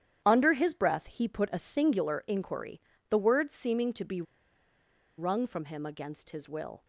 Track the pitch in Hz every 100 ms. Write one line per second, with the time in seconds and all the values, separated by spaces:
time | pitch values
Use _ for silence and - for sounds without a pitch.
0 | _ _ 202 240 294 269 339 - 180 151
1 | - - 233 - 208 175 - - 311 196
2 | 151 147 - 196 185 156 110 - _ _
3 | _ 214 202 269 294 - 240 233 240 226
4 | 180 185 165 _ _ _ _ _ _ _
5 | _ - 175 208 247 170 147 156 151 151
6 | 147 151 - 156 143 151 147 -